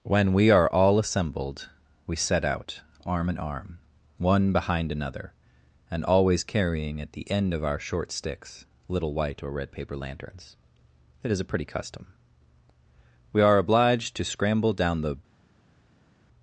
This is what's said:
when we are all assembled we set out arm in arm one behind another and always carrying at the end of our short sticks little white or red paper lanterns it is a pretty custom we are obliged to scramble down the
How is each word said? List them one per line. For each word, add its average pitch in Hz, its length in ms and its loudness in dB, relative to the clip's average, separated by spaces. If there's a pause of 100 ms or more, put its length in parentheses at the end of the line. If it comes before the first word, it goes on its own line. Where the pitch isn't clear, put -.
when 98 300 2
we 104 160 6
are 90 180 8
all 95 300 4
assembled 71 720 -4 (380)
we 85 80 -4
set 85 280 0
out - 380 -6 (240)
arm 87 240 -2
in 82 80 -4
arm 76 400 -10 (400)
one 98 340 2
behind 82 400 0
another 71 420 -8 (580)
and 82 120 -4
always 92 400 4
carrying 78 560 -2
at 73 140 -12
the - 160 -12
end 98 240 0
of 76 100 -4
our 73 140 -2
short - 340 -6
sticks - 540 -10 (220)
little 82 260 -2
white 73 300 -4
or 71 80 -8
red 69 200 -6
paper 71 240 -10
lanterns 69 640 -12 (640)
it 123 80 -6
is 101 100 0
a 92 60 -4
pretty 78 200 -4
custom - 420 -10 (1300)
we 104 80 4
are 104 160 8
obliged 117 580 2
to 98 80 -4
scramble 110 480 0
down 85 300 0
the 76 160 -2 (1300)